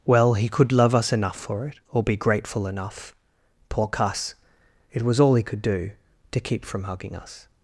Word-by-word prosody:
Well, 120 -1 +6
he 115 +2 0
could 130 +4 +3
love 120 -1 +6
us 120 0 +2
enough 100 -5 -1
for 105 +7 -6
it 145 - -11
or 120 - +1
be 110 -2 0
grateful 105 0 -1
enough, 95 0 -9 0.5
poor - - -1
cuss; - - -2 0.6
it 125 - -3
was 120 +3 +1
all 140 -2 +8
he 115 -2 +3
could 105 +2 -8
do 100 -3 -2 0.4
to - - -1
keep - - -4
from 95 - -7
hugging 95 -1 -9
us. - - -15
115 Hz, 195 wpm, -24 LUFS, 100-120 Hz, 0.6 s, all